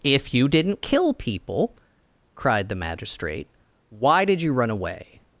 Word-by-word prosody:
"If 140 -1 +3
you 125 +2 +5
didn't 165 +7 +2
kill 290 +2 +2
people," 115 - -4 0.6
cried 100 -3 0
the 105 - -4
magistrate, 80 -3 -7 0.4
"why 135 - +4
did 195 -4 +2
you 160 -3 0
run 125 -3 +1
away?" 105 -4 -7
135 Hz, 145 wpm, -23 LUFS, 105-170 Hz, 0.6 s, you